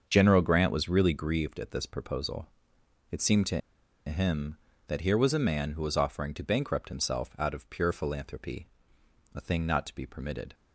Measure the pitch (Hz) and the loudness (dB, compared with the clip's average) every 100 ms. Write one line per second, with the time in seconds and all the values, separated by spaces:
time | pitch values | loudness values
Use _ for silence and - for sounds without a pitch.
0 | _ 98 98 95 82 85 90 78 76 92 | _ 6 8 6 6 4 4 0 0 4
1 | 92 73 76 80 76 - - 67 - 69 | 4 2 -2 -2 -2 -6 -6 -6 -6 -10
2 | - 65 - - - _ _ _ _ _ | -6 -6 -4 -8 -12 _ _ _ _ _
3 | _ 87 - 107 98 85 _ _ _ _ | _ -6 2 2 2 -2 _ _ _ _
4 | - 76 92 78 73 78 _ _ - 73 | -8 -2 0 0 -4 -10 _ _ -8 -4
5 | 85 107 135 151 117 76 73 73 76 73 | 0 2 2 2 2 0 -2 -4 -2 0
6 | 71 - 73 73 71 113 71 71 - 64 | 0 -2 -6 -6 -2 -2 0 -4 -4 -8
7 | - 62 60 - 76 71 _ - 85 - | -4 -4 -4 -4 -4 -4 _ -2 -2 0
8 | 73 71 69 - - - - _ _ _ | -4 -4 -8 -10 -8 -10 -12 _ _ _
9 | _ _ _ - - 85 82 76 - - | _ _ _ -14 -4 -2 2 0 -2 -12
10 | 64 - 69 64 - - _ | -12 -8 -8 -8 -10 -16 _